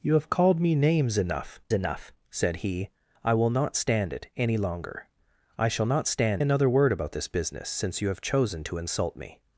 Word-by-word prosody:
"'You 155 - +3
have 155 0 +2
called 180 -1 +5
me 170 -1 +3
names 145 -6 +3
enough 90 -4 -3
enough,' - - -2 0.2
said 85 -1 -1
he, 95 +2 -4 0.3
'I 115 - +3
will 115 +1 +3
not 130 +5 0
stand 105 -7 +1
it - - -9
any 115 -3 +1
longer. 85 -4 -5 0.5
I 115 +1 +2
shall 110 0 0
not 135 +6 +1
stand 115 +1 +1
another 140 -2 +3
word 135 +2 +5
about 75 -2 -3
this - - -4
business, - - -4
since 90 - -2
you 105 - -1
have 95 - -4
chosen 105 - 0
to 85 - -6
insult 85 0 -3
me. - - -14
115 Hz, 200 wpm, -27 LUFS, 95-140 Hz, 0.5 s, called